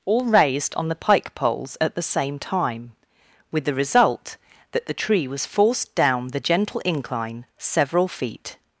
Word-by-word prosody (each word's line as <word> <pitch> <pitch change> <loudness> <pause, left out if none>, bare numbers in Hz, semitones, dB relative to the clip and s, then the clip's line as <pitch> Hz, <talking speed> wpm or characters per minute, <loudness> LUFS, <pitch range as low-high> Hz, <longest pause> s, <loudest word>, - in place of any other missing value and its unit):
All 230 +6 +1
raised 145 - +4
on 160 - -3
the 165 0 -4
pike 205 -2 +3
poles 130 0 -2
at 160 - +1
the 170 - -4
same 140 -3 -2
time 120 -10 -3 0.6
with 155 -2 -2
the 145 - -1
result 140 - +2 0.3
that 480 0 -3
the - - -4
tree 195 -10 +1
was 135 +1 -3
forced 215 +5 +1
down 125 -2 +2
the 140 +2 -4
gentle 170 +10 0
incline 120 -8 -4
several 175 +6 +1
feet. 125 -10 -8
145 Hz, 165 wpm, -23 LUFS, 130-185 Hz, 0.6 s, raised